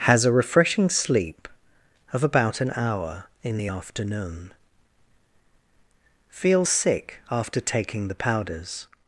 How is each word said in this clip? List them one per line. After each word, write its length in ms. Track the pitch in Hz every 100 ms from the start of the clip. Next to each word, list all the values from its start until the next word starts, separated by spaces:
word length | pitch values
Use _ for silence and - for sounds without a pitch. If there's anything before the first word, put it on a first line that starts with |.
Has 200 | - 120
a 60 | 120
refreshing 580 | 123 - 170 165 - 185
sleep 580 | - - 120 80 - - - _ _ _ _ _
of 120 | 127
about 360 | 143 139 110 -
an 120 | 127
hour 500 | 123 117 101 82 85 - _
in 160 | 123 110
the 100 |
afternoon; 880 | 101 95 - - 104 104 90 85 90 - _ _ _ _ _ _ _ _ _ _ _ _ _ _ _ _ _
feels 400 | - 185 185 180
sick 540 | - 185 98 - - -
after 300 | 120 117 120
taking 480 | - 117 98 107 98
the 80 | -
powders. 720 | 123 110 92 80 87 - - _